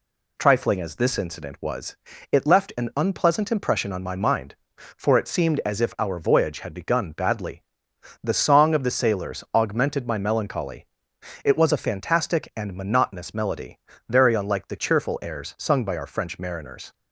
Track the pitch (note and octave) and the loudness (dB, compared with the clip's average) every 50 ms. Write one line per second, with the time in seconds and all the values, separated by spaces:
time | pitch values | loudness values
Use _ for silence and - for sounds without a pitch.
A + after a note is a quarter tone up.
0 | _ _ _ _ _ _ _ - - C#3+ C3+ B2 - A#2+ G#2 F#2 E2+ E2 - - | _ _ _ _ _ _ _ 2 4 4 4 4 4 0 0 0 -2 -6 -2 -2
1 | A#2+ B2 - - F#2 E2+ - - D2 C#2 C#2+ _ - D2+ C2 C2 - - - _ | -2 0 0 -2 -4 -4 -8 -10 -10 -12 -10 _ -6 -6 -6 -6 -10 -12 -16 _
2 | _ - - - - _ - C#3 - D3+ E3+ G3 - - - - A#2+ - _ C#3 | _ -20 -20 -20 -4 _ 2 2 6 6 4 4 4 0 -6 -4 -4 -2 _ 0
3 | D#3+ G3 F3 - - E3+ E3+ - G#3 - A#3 G#3 - - A2+ - - G2+ F#2+ F#2 | 0 0 0 2 2 2 2 2 -2 -2 -2 -2 0 0 0 0 0 -4 -4 -4
4 | F#2 F#2 F#2 F#2 G2+ B2+ C#3 F2 C2+ - - _ _ _ _ - - - - _ | -4 -4 -4 0 0 0 0 0 -4 -12 -18 _ _ _ _ -20 -20 -20 -20 _
5 | - D3 C3 A#2 - - - - E3+ E3 D#3 C3 - G#2 G#2+ G2 A#2 A2 - - | 4 4 4 4 4 2 0 0 2 2 2 0 -2 -2 0 0 -2 -2 0 -4
6 | G#2+ G2+ F#2 E2+ E2 A2 C#3+ C#3 F#2 D#2 D2+ - - F2 D#2 F2 E2 - A#2+ B2+ | -4 -2 -4 -2 2 4 4 4 4 2 -4 -8 -12 -10 -10 -10 -2 0 0 0
7 | G2+ E2 D#2 - F2+ F#2+ A#2 G#2 F#2+ E2 C2+ _ _ _ _ _ _ _ _ _ | 0 -4 -6 -2 0 0 0 0 -4 -8 -8 _ _ _ _ _ _ _ _ _
8 | _ - - _ - A#2 A2 - - - C#3+ D3 D3+ D#3+ D#3+ D3 C3 B2 - - | _ -20 -20 _ -4 -2 -2 0 2 6 6 6 6 6 2 0 0 -2 -4 0
9 | B2+ A2+ G#2+ F#2 E2+ C#2 B1+ - - _ - A2+ A2+ G#2 G#2 A2+ C3 C#3+ - C#3+ | 0 0 0 0 -4 -8 -8 -12 -10 _ 0 0 0 2 0 -2 -2 0 -2 -4
10 | A#2+ A#2+ A2+ G2+ G2 G#2 A2 A2+ G#2 G2 - F2+ D2 C2+ B1+ B1 - _ _ _ | -4 -4 -4 -2 0 0 0 0 -2 -2 -4 -6 -6 -6 -10 -12 -16 _ _ _
11 | _ _ _ _ - - - - - C#3+ C3+ - D#3+ D3 D3+ - - B2+ G#2 G2 | _ _ _ _ -20 -20 -20 -2 2 2 4 4 4 4 4 0 0 -2 -4 -2
12 | - - E3 E3+ - - F3 D#3 - - _ A2+ G#2 G2+ F#2 F#2 F#2+ G2 A2+ B2+ | 0 0 0 0 2 0 -2 -2 -2 -4 _ -6 -6 -6 -6 -6 -4 0 2 2
13 | B2+ - - F2+ F2 - - A2 A2 G2+ F2 C#2+ C2+ - - _ _ _ - - | 2 2 -2 -12 -12 -6 -4 -2 -2 -2 -2 -4 -6 -12 -14 _ _ _ -20 -20
14 | _ - A2 B2+ C3 B2 A2+ G#2 G2 G2+ G#2 G2 - _ G#2 - - - D#3+ D3 | _ 0 4 4 4 6 4 2 0 -2 -2 -4 -4 _ -10 -8 -2 0 0 0
15 | - G#2+ F2 - - E2+ D#2 D2 - - - _ - - D3 C3+ A2+ G2 F2+ D#2+ | 0 -2 -6 -6 -6 -8 -8 -8 -10 -12 -14 _ -2 0 0 0 0 -2 -4 -4
16 | D2 - - - F#2 F2 - - F2+ F2+ F2 E2 D2 B1+ B1+ - - - _ _ | -6 -6 -6 -6 -6 -6 -8 -8 -6 -6 -6 -8 -8 -12 -14 -16 -16 -20 _ _
17 | _ _ | _ _